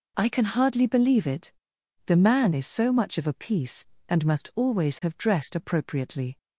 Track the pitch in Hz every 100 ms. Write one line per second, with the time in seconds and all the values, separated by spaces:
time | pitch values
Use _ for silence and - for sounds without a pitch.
0 | _ - 220 - 208 233 262 247 247 247
1 | 247 254 147 143 - _ _ _ _ _
2 | - 175 196 262 226 143 135 - 240 247
3 | 202 - 151 - - 202 127 - - -
4 | - 170 151 151 - - 254 208 151 -
5 | 170 - 226 180 - 170 - 165 - 143
6 | 127 139 127 131 _